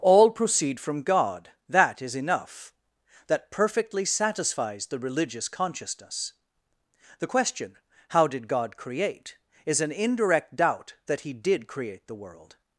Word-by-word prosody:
All 205 +5 +10
proceed 215 - +2
from 150 -2 -5
God: 190 +4 +1 0.2
that 185 -5 +5
is 130 0 -6
enough, 135 +1 -3 0.5
that - - -1
perfectly 215 -1 0
satisfies 180 - 0
the 140 - -6
religious 130 -2 -3
consciousness. 185 -2 -5 0.9
The - - -4
question, 255 0 -1 0.3
how 165 -3 +6
did 135 -6 -6
God 115 -5 -2
create? - - -5 0.3
is 155 0 +3
an 150 -1 -1
indirect 210 -6 +1
doubt 170 -1 +1
that 150 - -2
he 145 -3 -9
did 115 - -1
create 110 -9 -9
the 115 - -11
world. 105 - -18
160 Hz, 135 wpm, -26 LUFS, 130-210 Hz, 0.9 s, All